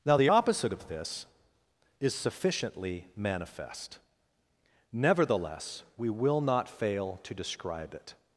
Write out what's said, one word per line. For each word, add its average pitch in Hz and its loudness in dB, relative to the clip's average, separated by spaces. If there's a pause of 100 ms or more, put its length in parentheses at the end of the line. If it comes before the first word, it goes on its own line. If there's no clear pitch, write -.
Now, 147 6
the 139 8
opposite 208 4
of - -10
this - -8 (760)
is 135 0
sufficiently 92 -4
manifest; 90 -6 (920)
nevertheless 120 2 (160)
we 117 -2
will 139 2
not 131 0
fail 98 -2
to - -12
describe 82 -8
it. - -16 (240)